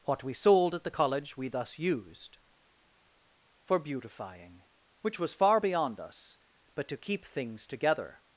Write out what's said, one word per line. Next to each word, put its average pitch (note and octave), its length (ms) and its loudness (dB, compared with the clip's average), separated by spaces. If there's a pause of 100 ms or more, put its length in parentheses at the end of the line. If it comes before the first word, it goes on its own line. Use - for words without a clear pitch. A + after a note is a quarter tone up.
What C#3 200 -2
we C3 100 -4
sold F3+ 400 6
at F3 100 -6
the E3+ 80 -4
College C#3+ 480 0
we C3 120 -4
thus B2 280 -6
used; B2 640 -4 (1300)
for F#3 140 2
beautifying, G2 840 -10 (380)
which G#3+ 180 -4
was E3+ 140 -2
far G#3 260 6
beyond D#3+ 420 0
us, - 380 -8 (380)
but D3 120 -4
to C#3 100 -8
keep - 280 -6
things A2+ 400 -8
together. C#3+ 560 -2 (140)